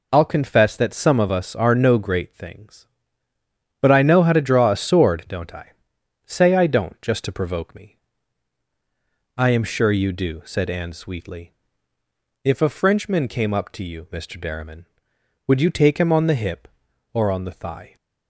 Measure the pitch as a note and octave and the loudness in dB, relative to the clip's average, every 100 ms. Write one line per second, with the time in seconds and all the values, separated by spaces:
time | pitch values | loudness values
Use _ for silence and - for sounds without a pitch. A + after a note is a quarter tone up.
0 | _ C#3+ D#3 D#3 C3 A#2+ G#2+ - A#2 - | _ 2 2 -2 0 2 2 2 -4 0
1 | D#3+ B2+ G2+ F#2+ - - A#2 A#2+ B2+ A#2+ | 2 2 0 -2 -6 -2 0 4 4 2
2 | G2+ F2+ E2+ _ E2+ F2 A2 - _ _ | 0 -4 -4 _ -18 -16 -20 -20 _ _
3 | _ _ _ _ _ _ _ _ C3+ C3+ | _ _ _ _ _ _ _ _ 4 4
4 | C#3+ F3+ E3 D#3+ C3 B2+ A#2 G2+ - F3+ | 6 4 4 2 2 2 2 0 2 4
5 | A#2+ E2 - F2+ E2+ E2 - _ _ _ | 4 0 -8 -12 -12 -16 -20 _ _ _
6 | _ _ _ - F3+ F#3 E3+ B2+ F2 - | _ _ _ 2 2 4 2 0 -2 -8
7 | - G#2+ - G2 F2+ F2 E2 - G2 _ | -6 -6 -6 -8 -6 -6 -8 -16 -20 _
8 | _ _ _ _ _ _ _ _ _ _ | _ _ _ _ _ _ _ _ _ _
9 | _ _ _ - B2+ A#2+ G#2+ - A2 G#2 | _ _ _ -2 0 0 -2 0 0 2
10 | G2 F#2 F2+ D#2+ - - F2+ F2+ F2 E2 | 0 -2 -6 -8 -8 -6 -4 -6 -10 -12
11 | - F2+ - F2 E2+ _ _ _ _ _ | -12 -12 -12 -16 -18 _ _ _ _ _
12 | _ _ _ _ C3+ C3 D#3 - F#3+ G#3 | _ _ _ _ -2 0 -2 0 0 0
13 | - F#3 C3 - G#2+ G2+ - - F2+ D#2+ | -2 -4 -2 -4 -2 -2 -6 -10 -10 -10
14 | D#2+ E2+ - E2+ E2+ D#2 D#2 D#2+ - _ | -10 -12 -12 -12 -10 -10 -12 -16 -20 _
15 | _ _ _ _ - C3 E3+ - D3 D3 | _ _ _ _ -2 0 0 2 2 2
16 | E3+ D#3+ D#3+ C#3 G2+ D#2+ - _ _ _ | 0 2 0 -2 -4 -8 -16 _ _ _
17 | _ A#2 G#2+ F#2+ F#2 - E2+ D#2+ - _ | _ -2 -2 -2 -6 -10 -12 -12 -18 _
18 | _ _ | _ _